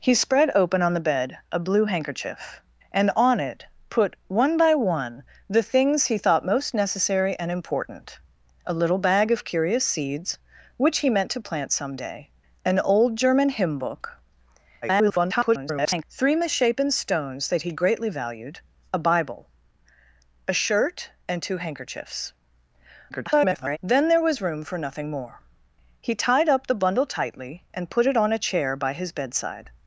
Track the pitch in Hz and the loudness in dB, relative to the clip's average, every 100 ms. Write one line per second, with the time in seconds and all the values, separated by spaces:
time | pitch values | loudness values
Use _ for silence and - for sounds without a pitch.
0 | - 247 - 262 302 208 180 185 175 170 | 2 2 4 4 4 4 2 2 2 2
1 | 156 139 131 170 _ 175 175 202 214 175 | 0 0 -2 -8 _ -6 0 2 2 -2
2 | 147 131 - - - - _ _ _ 196 | -4 -8 -10 -10 -16 -18 _ _ _ 0
3 | 202 196 247 226 135 - - - - - | 2 2 2 2 -2 -8 -18 -20 -4 0
4 | 202 - _ 190 277 320 320 302 208 156 | 0 -2 _ 0 2 4 4 4 2 -2
5 | 123 120 - - - 208 214 262 277 294 | -4 -10 -20 -20 -2 -2 2 2 4 2
6 | - 214 196 160 185 233 - 220 202 196 | 0 0 4 2 2 -2 0 -2 -2 -2
7 | - 190 190 - 175 180 - 139 - 101 | 0 0 0 -2 -4 -6 -4 -4 -4 -12
8 | - - - _ _ _ - 160 170 190 | -16 -20 -20 _ _ _ -6 0 2 2
9 | 180 196 214 233 - 170 160 240 - - | 2 2 2 0 -2 -2 0 0 -2 -4
10 | 139 147 175 - _ - - - 285 - | -4 -6 -6 -10 _ -20 -20 0 0 2
11 | 285 208 185 240 - 156 135 - 139 135 | 0 0 -2 -6 -6 -6 -4 -4 -6 -8
12 | 113 104 147 _ _ _ 190 185 - 202 | -10 -12 -16 _ _ _ 0 0 2 4
13 | 240 220 254 262 277 262 175 143 123 123 | 4 2 2 4 2 0 -2 -2 -6 -8
14 | - - _ _ _ _ _ _ - 196 | -14 -16 _ _ _ _ _ _ 0 2
15 | 214 180 175 - - 226 143 143 147 175 | 2 2 0 0 2 0 0 -2 0 -2
16 | - - 269 320 339 - 240 240 277 269 | -4 0 2 2 0 2 2 2 0 -2
17 | - 170 139 131 - 170 175 151 180 220 | -2 -2 -2 -6 -2 -2 -2 0 0 2
18 | 220 151 120 113 123 175 _ _ _ 180 | -2 -4 -6 -8 -12 -14 _ _ _ 0
19 | 165 170 139 - - _ _ _ _ _ | 2 2 0 -8 -16 _ _ _ _ _
20 | _ _ _ _ - 180 - 208 285 - | _ _ _ _ -4 -2 2 2 2 -2
21 | - _ - 175 - 180 170 143 123 - | -18 _ -6 -6 -4 -4 -4 -8 -10 -12
22 | - - - _ _ _ _ _ - - | -10 -10 -10 _ _ _ _ _ -20 -20
23 | - - 110 294 294 180 - 147 185 262 | -12 -10 2 4 4 0 -4 -6 2 2
24 | 320 330 320 262 185 156 156 175 143 156 | 4 4 2 0 -4 -4 -6 -6 -6 -6
25 | 147 147 120 - _ _ _ _ _ _ | -6 -6 -8 -16 _ _ _ _ _ _
26 | - 226 - 262 320 269 - 220 185 202 | -6 -2 2 4 4 2 2 0 2 2
27 | 277 - 127 - 127 175 _ - 175 - | 0 -2 -4 -6 -12 -12 _ -8 -2 2
28 | 240 247 214 220 - 180 135 139 135 147 | 2 4 2 0 0 0 0 0 -4 -4
29 | 180 - 131 - 82 104 107 - | -6 -6 -4 -4 -6 -10 -16 -20